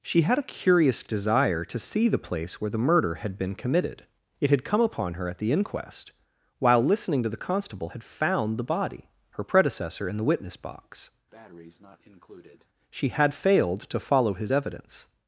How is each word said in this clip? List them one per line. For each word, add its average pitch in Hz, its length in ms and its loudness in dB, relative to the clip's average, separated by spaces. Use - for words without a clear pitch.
She - 220 2
had 226 160 2
a - 140 -8
curious 170 500 4
desire 107 600 0
to - 140 -6
see 220 280 0
the 156 100 2
place 85 420 -4
where 107 120 -4
the 113 60 -4
murder 120 380 2
had 98 220 -6
been 95 180 -2
committed. 131 500 -2
It 139 100 2
had 135 160 4
come 214 160 2
upon 101 320 0
her 87 160 -4
at 90 80 -8
the 107 140 0
inquest, - 600 -4
while 120 260 6
listening 160 400 0
to 110 60 0
the 101 80 -6
constable 107 520 -4
had 117 160 -12
found 139 540 -2
the 120 60 -4
body, 170 460 -4
her - 120 -6
predecessor 104 640 2
in 101 100 -2
the 110 60 -2
witness 117 320 0
box. - 540 -14
She - 180 -2
had 143 240 2
failed 117 480 2
to - 180 -6
follow 123 360 2
his 101 180 -2
evidence. - 580 -4